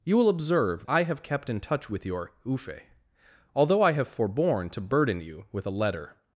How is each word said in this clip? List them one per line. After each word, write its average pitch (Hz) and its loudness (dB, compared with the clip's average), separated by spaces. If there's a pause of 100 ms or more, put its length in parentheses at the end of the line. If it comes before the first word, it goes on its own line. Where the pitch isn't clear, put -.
You 196 2
will 233 6
observe 151 0
I 160 2
have 160 -4
kept - -4
in 110 -2
touch - -4
with 98 -6
your 90 -6 (120)
Ufe, 127 -6 (680)
although 170 4
I 170 6
have 143 0
forborne 110 0
to - -8
burden 110 0
you 80 -14
with 101 -6
a 98 -4
letter. 98 -2 (200)